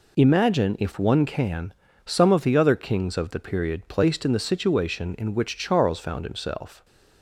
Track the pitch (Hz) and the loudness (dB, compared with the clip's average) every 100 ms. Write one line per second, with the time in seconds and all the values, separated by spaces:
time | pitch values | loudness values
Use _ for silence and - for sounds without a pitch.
0 | _ - 135 165 233 160 98 104 101 - | _ 4 4 6 2 2 0 -2 -6 -2
1 | 98 143 143 - 113 82 85 - _ _ | 2 2 2 -2 -2 -4 -8 -12 _ _
2 | - - 180 185 135 135 156 123 - 101 | -8 2 4 4 2 4 4 2 0 -2
3 | 92 90 82 92 - 92 85 80 - - | -2 -4 -6 -8 -6 -4 -2 -4 -6 0
4 | 165 156 139 113 - 185 202 143 85 - | 0 2 0 0 -2 -2 0 0 -2 -4
5 | 87 - 110 107 117 - - 180 104 82 | -6 -6 -4 -2 -4 -6 -2 2 2 0
6 | - 80 - - - - - - _ _ | -6 -8 -8 -8 -8 -8 -12 -20 _ _
7 | _ _ | _ _